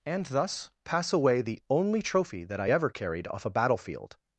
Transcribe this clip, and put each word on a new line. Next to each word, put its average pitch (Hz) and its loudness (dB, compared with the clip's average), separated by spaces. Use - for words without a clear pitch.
And 180 -4
thus 135 -2
pass 170 -2
away 135 4
the 110 -6
only 202 2
trophy 170 -2
that 98 -6
I 98 2
ever 151 2
carried 87 -4
off - -10
a 113 -2
battlefield. 101 -2